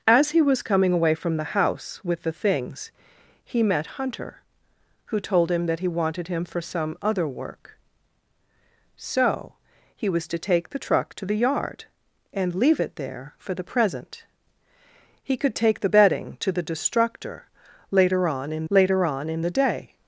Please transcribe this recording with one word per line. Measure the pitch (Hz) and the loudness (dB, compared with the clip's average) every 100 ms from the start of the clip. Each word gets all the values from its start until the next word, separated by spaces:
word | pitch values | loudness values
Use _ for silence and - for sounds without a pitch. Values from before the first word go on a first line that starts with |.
| - | 6
As | 240 302 | 4 4
he | 330 | 4
was | 285 262 | 4 2
coming | - 196 190 | 2 2 4
away | 180 160 | 4 2
from | 160 175 160 | 2 0 -2
the | 156 | -2
house | 208 147 90 - - | 0 0 0 -10 -10
with | 180 170 | -6 -2
the | 165 | -4
things | 160 208 151 123 131 - _ _ _ _ _ | -2 0 0 -4 -10 -16 _ _ _ _ _
he | _ 240 | _ 0
met | 220 160 156 - | 2 0 -4 -8
Hunter, | 262 - - - _ _ _ _ _ _ | -8 -6 -10 -12 _ _ _ _ _ _
who | - 214 | -6 -6
told | - 185 170 | 2 2 2
him | 170 170 | 0 0
that | 165 | -2
he | 180 | -2
wanted | 165 160 160 170 | 0 -2 -4 -4
him | 170 | -4
for | 175 175 | -4 -6
some | - 175 156 160 | -6 -4 -4 -2
other | 202 202 156 | -2 -2 -2
work; | 127 131 - - _ _ _ _ _ _ _ _ _ _ _ _ | -4 -10 -12 -20 _ _ _ _ _ _ _ _ _ _ _ _
so | _ - 254 247 - - _ _ _ _ | _ -6 0 0 0 -8 _ _ _ _
he | _ 202 | _ -2
was | 170 - | -2 -2
to | 170 | -6
take | - 170 - | 2 0 0
the | 277 | -12
truck | - 151 - | 0 0 0
to | - | -10
the | 185 208 | -4 0
yard | 247 254 - - - _ _ _ _ | 0 0 -6 -10 -20 _ _ _ _
and | 196 180 | -4 -2
leave | 175 269 320 | 2 2 2
it | 170 | -2
there | - 135 127 135 _ | -4 -10 -10 -14 _
for | - | -8
the | 180 | -6
present; | 185 254 214 139 - - - _ _ _ _ _ _ _ _ _ | -4 0 0 -2 -10 -20 -20 _ _ _ _ _ _ _ _ _
he | - 262 | -6 -2
could | 269 | -2
take | - 220 208 | 2 0 2
the | 196 | 4
bedding | 208 202 135 113 131 | 6 6 4 -6 -4
to | - | -2
the | 170 | -2
Destructor | 165 160 - 233 226 - 117 80 - _ - - _ | -4 -4 -2 0 0 -2 -12 -12 -16 _ -20 -20 _
later | 190 185 185 180 | 2 4 2 0
on | 135 143 | -2 -4
in | 156 160 | -6 2
later | 196 190 190 175 | 4 4 2 0
on | 135 156 | -2 -4
in | 160 | -2
the | 170 | -2
day. | 214 269 147 - _ | 0 0 -2 -8 _